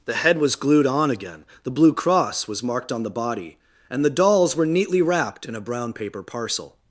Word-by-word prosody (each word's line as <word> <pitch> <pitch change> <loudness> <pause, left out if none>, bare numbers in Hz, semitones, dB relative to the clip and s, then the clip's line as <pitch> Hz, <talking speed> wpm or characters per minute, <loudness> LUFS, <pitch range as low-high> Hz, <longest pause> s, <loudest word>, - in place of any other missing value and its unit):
The - - -4
head 165 0 +3
was 145 -3 +2
glued 145 +1 +4
on 140 +2 +1
again, 90 - -10 0.2
the 130 - -6
blue 155 +4 +5
cross 180 +4 +1
was 105 +1 -6
marked 125 +2 -4
on 115 -2 -4
the 110 - -5
body, 115 -7 -6 0.3
and 145 - -2
the 150 - +4
dolls 185 +3 +4
were 165 0 +2
neatly 180 +3 +1
wrapped 175 0 -1
in 115 - -10
a 110 - -9
brown 120 +1 -6
paper 100 -3 -9
parcel. 115 +4 -6
130 Hz, 215 wpm, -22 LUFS, 115-160 Hz, 0.3 s, blue